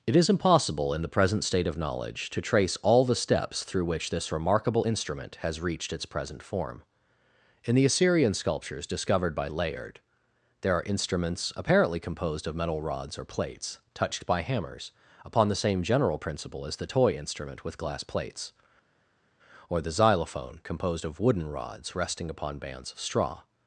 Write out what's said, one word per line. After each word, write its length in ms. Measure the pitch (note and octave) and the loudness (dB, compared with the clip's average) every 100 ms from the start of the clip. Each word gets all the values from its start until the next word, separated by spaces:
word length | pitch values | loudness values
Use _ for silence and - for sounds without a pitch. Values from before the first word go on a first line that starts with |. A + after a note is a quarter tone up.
| - | 4
It 80 | |
is 160 | C#3+ E3+ | 4 6
impossible 640 | G3 F#3+ E3 - D2+ C#2+ | 4 8 6 6 -2 0
in 80 | D2+ | 0
the 120 | E2 | 0
present 280 | G#2+ F#2+ G#2 | 4 4 4
state 240 | - F#2 E2+ | 0 0 0
of 100 | D#2+ | 0
knowledge 540 | D2+ B1 A#1 A#1 - | -2 -2 -6 -8 -6
to 100 | - | -6
trace 340 | - A2 F#2+ - | 2 4 4 2
all 280 | G2 A#2+ | 6 6
the 100 | B2+ | 6
steps 480 | A#2+ - F#2 - - | 0 2 0 0 -6
through 220 | - F#2+ | -2 0
which 240 | E2+ D#2+ - | 0 0 -2
this 220 | E2+ - | -4 -2
remarkable 520 | D#2 E2 G#2+ - A2+ | 0 4 4 4 2
instrument 560 | A2+ A2 - C#2 C2 - | 2 -2 -4 -6 -8 -6
has 180 | E2 D#2+ | -4 -2
reached 320 | F2 D#2 - | -4 -4 -6
its 140 | D#2 - | -8 -4
present 360 | D#2 C#2 C#2 | -6 -6 -10
form. 420 | - F#2+ C#2 A#1+ _ _ _ _ _ _ _ _ - | -6 -4 -4 -8 _ _ _ _ _ _ _ _ 2
In 100 | B2+ | 4
the 80 | |
Assyrian 500 | C3+ - F#3 E3+ A#2+ | 4 4 4 6 4
sculptures 520 | F#2 - D2 - C#2 - | 2 -2 -4 -6 -10 -6
discovered 500 | F2+ - F#2+ F2 D2+ | -6 0 2 2 -2
by 140 | C#2+ | -4
Layard, 500 | D2+ E2+ B1+ A#1 - _ _ _ _ _ _ | -4 -4 -4 -12 -16 _ _ _ _ _ _
there 120 | G2 | 0
are 100 | F2 | 0
instruments 680 | - G2+ - F2+ E2+ F2 - | 0 -4 0 0 0 -2 -6
apparently 460 | - E2+ F#3+ C3 E2+ | -6 2 4 4 0
composed 480 | - D#2 F2 D2+ - | -4 -4 -4 -2 -4
of 80 | D#2 | -4
metal 260 | E2+ D#2 | -2 -2
rods 360 | D#2 C2+ C2+ - | -4 -6 -8 -10
or 80 | C2 | -8
plates, 540 | - D2+ - - - _ | -4 -6 -6 -12 -14 _
touched 320 | - F#2 - - | -4 -2 -2 -2
by 140 | F2 | -2
hammers, 520 | E2 B2+ C#2 - - _ _ - - | 0 -4 -4 -10 -16 _ _ -20 0
upon 240 | - G#2 | 4 4
the 60 | G2 | 4
same 280 | A2 F#2 | 2 2
general 340 | F2 B2+ A2+ D2+ | 2 2 2 0
principle 480 | - C#2+ B1+ C#2 C#2+ | -4 -6 -8 -8 -8
as 120 | - | -8
the 100 | F2 | -2
toy 280 | C3 A#2+ | 2 2
instrument 500 | C#2+ D2+ - C#2+ B1+ | 2 -8 -8 -10 -8
with 140 | E2 - | -12 -8
glass 260 | D#2+ C#2+ | -6 -6
plates, 480 | - F#2 - - - _ _ _ _ _ _ _ _ _ _ - - | -6 -6 -6 -10 -14 _ _ _ _ _ _ _ _ _ _ -20 -4
or 120 | E2+ | -4
the 120 | D#2+ | -2
xylophone 640 | D#2+ A2 F#2+ E2 D2 B1+ D#2 | 4 4 4 -2 -8 -10 -14
composed 400 | - E2+ F#2 E2+ | -10 -4 -2 -2
of 160 | E2 D#2 | -6 0
wooden 280 | A2+ G2+ D#2 | 2 2 -2
rods 460 | C#2+ B1 G#2+ - | -8 -10 -12 -8
resting 340 | F#2 E2+ - E2+ | -4 -4 -4 -8
upon 300 | D2+ D2+ C#2+ | -6 -8 -6
bands 320 | C2+ C2 - | -10 -10 -14
of 80 | - | -12
straw. 440 | - A#2+ D2 - _ _ | -4 -2 -2 -4 _ _